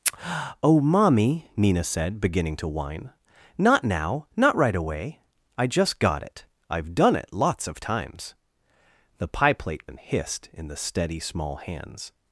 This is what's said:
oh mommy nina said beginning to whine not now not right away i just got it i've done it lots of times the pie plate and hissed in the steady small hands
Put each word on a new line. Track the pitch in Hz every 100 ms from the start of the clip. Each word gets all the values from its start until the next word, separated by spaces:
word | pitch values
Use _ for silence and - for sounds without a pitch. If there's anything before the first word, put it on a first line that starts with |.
| - - 175 160 - -
oh | 143 160
mommy | 143 185 208 117 113 165 -
nina | - 101 87
said | 82 87 80 107
beginning | 101 87 82 76
to | 82
whine | 76 71 78 131 _ _ _ - -
not | 214 269
now | 113 85 80 139 -
not | - 277
right | - 131
away | 90 80 76 113 - _ _ _ -
i | 127
just | 165 190 -
got | 101 73
it | - - - _ _
i've | 85 80
done | 87 220
it | 120 -
lots | 92 165 - -
of | 76
times | - 110 - - - _ _ _ _ _ _ _ _ _
the | 85
pie | - 143
plate | 135 - 80 -
and | 64
hissed | - 117 - - -
in | - 78
the | 73
steady | - 98 85 82
small | - 85 76 71
hands | - 78 - - - _ _